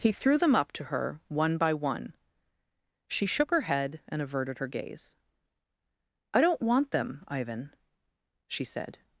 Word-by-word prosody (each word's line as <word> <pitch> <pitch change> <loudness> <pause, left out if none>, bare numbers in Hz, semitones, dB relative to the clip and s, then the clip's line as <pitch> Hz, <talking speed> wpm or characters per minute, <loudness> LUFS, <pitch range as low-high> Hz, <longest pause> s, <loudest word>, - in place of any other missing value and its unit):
He 225 - +5
threw 270 +7 +4
them 300 -6 +6
up 145 - +2
to 150 - -7
her 145 +4 -3
one 160 +2 +1
by 160 -1 +4
one. 140 - -4 0.9
She 200 - 0
shook 295 - +2
her 330 -6 +3
head 140 +2 0
and 155 - -4
averted 135 -2 -3
her 135 - -3
gaze. 130 - -9 1.2
"I - - +7
don't 345 0 +5
want 250 +5 +3
them, 135 - -2
Ivan," 130 0 -6 0.7
she - - -3
said. - - -8
155 Hz, 155 wpm, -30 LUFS, -, 1.2 s, I